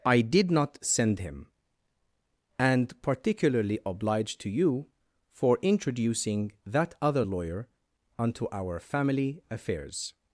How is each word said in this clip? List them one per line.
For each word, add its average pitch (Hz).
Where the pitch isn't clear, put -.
"I 123
did 170
not 151
send 110
him." 71
"And 127
particularly 127
obliged 107
to 104
you 139
for 123
introducing 117
that 147
other 139
lawyer 92
unto 117
our 92
family 139
affairs." -